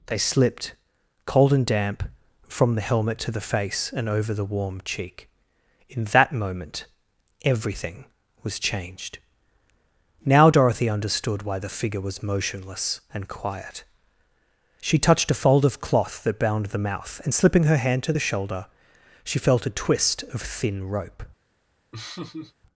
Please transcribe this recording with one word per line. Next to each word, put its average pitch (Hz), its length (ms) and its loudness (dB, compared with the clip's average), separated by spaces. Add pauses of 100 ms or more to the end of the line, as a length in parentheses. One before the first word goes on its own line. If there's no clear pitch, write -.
They 113 100 -2
slipped, - 560 0 (520)
cold 135 280 6
and 135 120 4
damp, 101 380 -2 (440)
from 120 280 2
the 110 60 0
helmet 110 380 0
to - 120 -4
the 110 100 -6
face - 540 -4
and 113 140 -2
over 107 240 0
the 101 120 -2
warm 98 380 -4
cheek. - 460 -10 (600)
In 117 160 -4
that 127 280 4
moment 92 520 -6 (580)
everything 110 640 -2 (380)
was 104 160 -6
changed. - 600 -8 (1040)
Now 143 260 8
Dorothy 127 420 4
understood 104 540 -2
why 98 160 -4
the 98 100 -8
figure 101 320 -4
was 98 200 -6
motionless 98 760 -4 (140)
and 101 140 -8
quiet. - 560 -10 (960)
She - 160 2
touched - 320 4
a 127 40 4
fold 135 300 4
of 139 160 2
cloth - 440 -2
that 107 160 -2
bound 107 260 0
the 104 120 -6
mouth 101 460 -6
and 139 100 -2
slipping 175 320 6
her 156 120 6
hand 127 280 0
to - 80 -2
the 151 100 0
shoulder, 98 460 -4 (580)
she - 140 -4
felt 127 280 2
a - 40 -2
twist - 520 0 (120)
of 107 80 -6
thin 98 460 -6
rope. 95 380 -6 (1500)